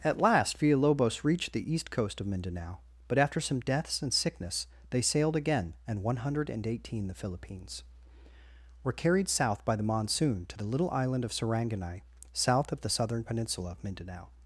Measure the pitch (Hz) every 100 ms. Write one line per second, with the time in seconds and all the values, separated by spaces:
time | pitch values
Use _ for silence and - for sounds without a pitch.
0 | 156 - 196 202 107 - 151 139 143 147
1 | 117 - 147 175 - 117 107 160 - -
2 | 104 - 101 95 92 90 85 90 - -
3 | - 127 143 160 - 131 - 139 - -
4 | 139 - 170 - 87 - - - - 127
5 | 120 151 156 156 147 143 85 - - 104
6 | 104 127 131 147 143 113 107 117 - 113
7 | 98 92 101 87 - 95 95 - - -
8 | - - - - - - - - 131 -
9 | 165 185 185 - 127 104 - 107 107 110
10 | 107 - 156 98 90 - 101 135 180 135
11 | 127 127 120 - 113 113 117 107 87 90
12 | - - - - - 127 147 151 107 -
13 | 113 117 113 117 113 - 90 90 101 92
14 | 90 87 - -